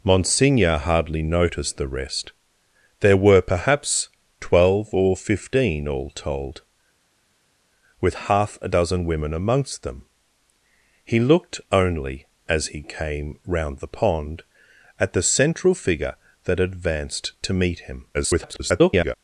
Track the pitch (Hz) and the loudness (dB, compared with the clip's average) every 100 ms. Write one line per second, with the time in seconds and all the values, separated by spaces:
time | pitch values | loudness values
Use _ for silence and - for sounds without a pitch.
0 | 95 95 90 - 135 131 87 78 78 82 | 4 2 2 2 4 4 2 0 2 0
1 | 76 78 78 85 87 - 73 - 69 65 | 0 -4 -2 2 0 -2 -8 -6 -8 -6
2 | 67 - - _ _ _ _ _ _ _ | -8 -10 -12 _ _ _ _ _ _ _
3 | 101 98 101 95 - 90 - 143 - - | 4 6 8 6 6 -2 0 0 0 -4
4 | - _ _ _ - 87 90 98 107 92 | -4 _ _ _ 2 4 6 2 -2 0
5 | 95 92 - 101 - 131 120 76 73 67 | 2 0 -2 -4 -2 -2 0 -2 -4 -6
6 | 69 - - 69 67 - _ _ _ _ | -8 -10 -8 -6 -8 -14 _ _ _ _
7 | _ _ _ _ _ _ _ _ _ _ | _ _ _ _ _ _ _ _ _ _
8 | 90 - - 101 104 - - 90 85 92 | -2 -2 0 0 0 -6 -2 0 0 -2
9 | 85 80 76 80 101 131 135 - - 64 | -2 -4 -4 -4 0 0 -2 -10 -12 -12
10 | _ _ _ _ _ _ _ _ _ _ | _ _ _ _ _ _ _ _ _ _
11 | - 117 123 175 - - _ 98 92 82 | -2 0 4 4 2 -16 _ 2 2 -2
12 | 67 67 _ _ - 80 - 78 73 - | -6 -10 _ _ -4 -2 -2 -10 -14 -8
13 | 78 73 76 76 - 85 76 71 - - | -6 -6 -8 -10 -4 -4 -4 -8 -14 -2
14 | 110 82 73 80 _ _ _ _ _ _ | 0 0 -4 -12 _ _ _ _ _ _
15 | 98 101 - - 143 165 185 185 - 78 | -2 0 0 2 2 2 0 2 -2 -2
16 | 69 - _ _ - 90 92 92 87 78 | -4 -8 _ _ -4 0 0 -2 -4 -4
17 | 71 - - _ - 95 90 82 - 65 | -6 -10 -12 _ -4 0 0 -2 -12 -16
18 | - 73 71 87 - - - 87 180 92 | -6 -4 -2 -2 -4 -12 -6 2 4 4
19 | 76 57 | 0 -4